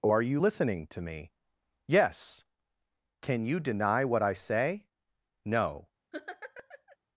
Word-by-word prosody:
Are 110 +1 +5
you 135 +5 0
listening 120 - +1
to - - -9
me?" 80 -3 -11 0.5
"Yes." - - +2 0.8
"Can 120 -4 -2
you 155 +10 -1
deny 110 - +1
what 120 -4 +1
I 100 -1 +2
say?" 175 - -2 0.6
"No." - - -2
115 Hz, 110 wpm, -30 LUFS, 100-135 Hz, 0.8 s, Are